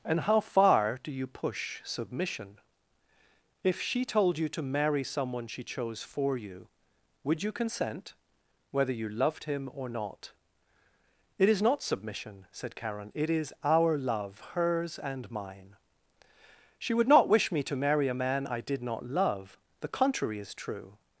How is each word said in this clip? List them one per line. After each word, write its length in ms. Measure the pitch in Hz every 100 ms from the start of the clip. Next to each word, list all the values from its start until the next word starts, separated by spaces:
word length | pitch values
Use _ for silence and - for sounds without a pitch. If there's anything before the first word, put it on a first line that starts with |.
"And 180 | - 170
how 180 | 180 214
far 600 | - - 196 123 107 131
do 80 | -
you 160 | 135 131
push 540 | - 123 - - -
submission? 720 | - - 101 123 180 - 98 107 _ _ _ _ _ _ _ _ _ _
If 160 | 185 180
she 240 | - 247
told 360 | 247 226 185 156
you 100 | 156
to 120 | -
marry 420 | 135 139 151 147
someone 440 | 131 - 127 123 117
she 160 | -
chose 380 | 117 - 117 110
for 360 | - - 139 127
you, 300 | 104 90 90 _ _ _ _ _
would 200 | - 151
you 80 | 202
consent, 640 | - 226 - 120 143 - - _ _ _ _ _
whether 200 | 139 131
you 180 | 120 110
loved 340 | 107 139 151
him 260 | - 143 135
or 160 | 143 127
not?" 420 | 117 104 - - _ _ _ _ _ _ _ _ _ _ -
"It 120 | 202
is 120 | 196
not 220 | 214 285
submission," 640 | - 113 107 104 - 98 95
said 240 | - 120
Karen. 360 | - 113 104 104
"It 160 | - 151
is 240 | 165 147 -
our 320 | 147 160 165
love, 440 | 151 127 110 101 98 -
hers 440 | 175 170 170 170 -
and 320 | 143 135 107
mine. 460 | 113 98 98 95 101 _ _ _ _ _ _ - - _ _
She 160 | -
would 120 | 233 226
not 220 | 294 180
wish 220 | 214 -
me 100 | 160
to 140 | 135
marry 320 | 131 143 151 135
a 80 |
man 320 | 127 127 135 139
I 120 | 120
did 220 | 117 135
not 240 | 120 117
love. 540 | 120 151 185 98 98 - _ _
The 60 | -
contrary 520 | - 269 - 123 104
is 160 | 101
true. 420 | - - 104 101 101 _ _